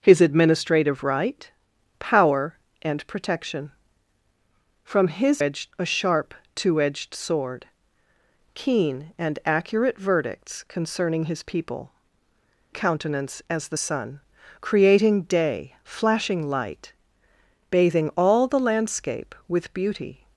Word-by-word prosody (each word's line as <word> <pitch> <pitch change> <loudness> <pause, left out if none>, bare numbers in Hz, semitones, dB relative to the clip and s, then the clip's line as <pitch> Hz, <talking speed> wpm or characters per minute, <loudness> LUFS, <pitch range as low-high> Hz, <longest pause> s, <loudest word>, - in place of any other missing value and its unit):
His 190 -2 +10
administrative 160 -3 +4
right, 165 - -2 0.5
power 155 - +4 0.3
and 150 -2 -4
protection; 170 -7 -6 1.1
from 195 -2 +2
His 270 - +1
edged 145 0 -3
a 180 - -2
sharp 165 -3 0 0.2
two 165 -7 +1
edged 145 0 -3
sword, 130 -7 -4 0.9
keen 165 - -1
and 155 -3 -4
accurate 220 +10 +1
verdicts 190 -4 -3
concerning 165 -1 -3
His 165 -1 -6
people; 170 -2 -7 0.8
Countenance 155 - -3
as 160 -2 -3
the 155 - -5
sun, 145 - -4 0.4
creating 200 -1 +5
day, 165 -6 -1
flashing 215 -8 -1
light, 135 -3 -6 0.8
bathing 175 -4 +3
all 200 - +4
the 275 +1 +1
landscape 220 -3 -2
with 175 -1 -3
beauty. 190 -9 -6
165 Hz, 105 wpm, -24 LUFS, 150-195 Hz, 1.1 s, His